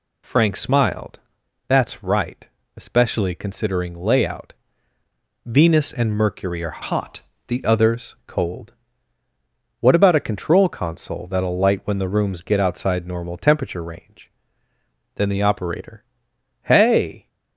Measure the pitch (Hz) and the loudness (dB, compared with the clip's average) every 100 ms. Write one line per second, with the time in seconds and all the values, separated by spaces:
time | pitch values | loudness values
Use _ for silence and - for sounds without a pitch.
0 | _ _ _ 123 110 90 - 139 110 - | _ _ _ 0 0 -2 0 2 2 -2
1 | - - _ _ _ _ _ 135 120 - | -12 -18 _ _ _ _ _ 0 0 -6
2 | 92 101 82 - - _ _ - - 120 | -2 -2 -2 -10 -20 _ _ -20 -2 2
3 | 120 - 95 85 101 - 104 92 87 87 | 2 0 -2 -2 -8 -4 -4 -2 -4 -4
4 | 95 131 87 85 - - _ _ _ _ | 0 0 0 -6 -14 -20 _ _ _ _
5 | _ _ _ _ - 117 165 160 - 123 | _ _ _ _ 0 4 4 4 0 -2
6 | 113 104 107 - 92 87 85 - - 165 | -2 2 0 0 -6 -4 -6 -8 -6 -6
7 | - - _ _ _ 123 113 110 113 117 | -6 -18 _ _ _ -4 0 2 2 0
8 | - - - - 87 87 - _ _ _ | -10 -20 -8 -4 -4 -6 -16 _ _ _
9 | _ _ _ _ _ _ _ _ 120 165 | _ _ _ _ _ _ _ _ 4 6
10 | 185 156 - 104 - 180 190 - 87 82 | 6 4 -2 -6 2 4 4 -2 -6 -6
11 | - 87 90 92 92 90 95 101 - 101 | -8 -8 -2 -2 -2 2 2 2 -2 -2
12 | 95 104 101 90 - 101 95 - 98 90 | 0 0 0 -4 -2 0 0 0 -2 -2
13 | 87 90 85 87 147 151 120 90 82 82 | -4 -6 -6 0 0 2 -2 -8 -10 -14
14 | _ - - _ _ _ _ _ _ _ | _ -20 -20 _ _ _ _ _ _ _
15 | _ - 101 98 104 104 87 87 - 107 | _ -4 -2 2 0 0 -4 -6 -10 -18
16 | _ _ _ _ _ _ - 143 233 196 | _ _ _ _ _ _ 2 4 4 2
17 | 85 - _ _ _ | -2 -10 _ _ _